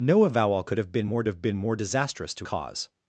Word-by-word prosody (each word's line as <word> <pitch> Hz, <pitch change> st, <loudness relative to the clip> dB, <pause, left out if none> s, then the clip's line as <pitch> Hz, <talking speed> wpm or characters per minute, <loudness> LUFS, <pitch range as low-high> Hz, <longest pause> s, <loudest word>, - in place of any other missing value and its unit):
No 175 Hz, +11 st, +7 dB
avowal 105 Hz, -, +3 dB
could 105 Hz, -, -3 dB
have 100 Hz, -5 st, -3 dB
been 110 Hz, +3 st, 0 dB
more 115 Hz, +2 st, -1 dB
have 95 Hz, -5 st, -3 dB
been 105 Hz, +2 st, 0 dB
more 110 Hz, +3 st, -1 dB
disastrous 135 Hz, +6 st, -2 dB
to -, -, -10 dB
cause. -, -, -5 dB
110 Hz, 235 wpm, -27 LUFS, 100-120 Hz, -, No